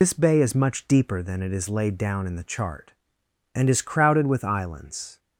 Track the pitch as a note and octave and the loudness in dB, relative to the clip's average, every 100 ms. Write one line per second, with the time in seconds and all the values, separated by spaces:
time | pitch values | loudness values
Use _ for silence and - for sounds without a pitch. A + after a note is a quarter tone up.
0 | F3+ - D#3+ D#3 B2+ C3 C3+ - - C3+ | 0 2 4 4 4 2 0 -2 2 2
1 | B2 F#2 F2+ F#2 F#2 F#2+ G2 G#2+ G#2+ F#2 | 4 -4 -4 -4 -4 -4 -4 -2 -2 -2
2 | G#2 G2 F#2 E2+ - - F#2+ D2+ _ _ | -2 -2 -4 -6 -8 -6 -6 -8 _ _
3 | _ _ _ _ _ - C3 B2+ - E3 | _ _ _ _ _ 0 2 2 0 2
4 | D3+ D3+ C#3 C3 G2 G2+ F2+ D2+ - - | 4 4 2 0 0 -2 -2 -10 -14 -14
5 | - - _ | -14 -20 _